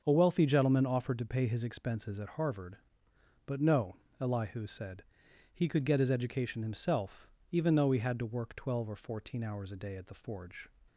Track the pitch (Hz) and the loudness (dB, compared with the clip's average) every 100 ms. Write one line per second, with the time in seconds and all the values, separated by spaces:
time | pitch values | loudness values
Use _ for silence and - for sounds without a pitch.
0 | - 147 175 175 147 143 131 131 131 127 | 4 4 6 6 4 6 6 4 4 0
1 | - 120 113 127 120 117 117 - 127 113 | -2 -4 -2 -2 0 0 -4 -6 -6 -6
2 | - 101 104 - 156 98 90 98 _ _ | -6 -8 -8 -4 -4 -4 -12 -14 _ _
3 | _ _ _ _ - 139 156 147 101 - | _ _ _ _ -8 2 4 4 2 -8
4 | _ _ 127 123 110 120 104 - 101 92 | _ _ -2 0 -2 -6 -8 -8 -10 -12
5 | - _ _ - _ - 175 160 143 139 | -18 _ _ -20 _ -4 0 0 2 2
6 | 131 127 120 - 123 117 110 107 - 139 | 4 2 0 -2 -4 -4 -6 -4 -2 -2
7 | 98 - - _ _ 170 165 151 139 131 | -2 -12 -20 _ _ 0 4 4 4 2
8 | 120 120 117 120 117 - 135 120 110 104 | 0 -4 -4 -6 -8 -8 -4 -4 -4 -10
9 | - 110 - 123 113 104 98 98 101 95 | -8 -10 -6 -6 -4 -6 -8 -10 -10 -10
10 | 92 - - 98 110 - - _ _ | -12 -14 -10 -10 -10 -14 -18 _ _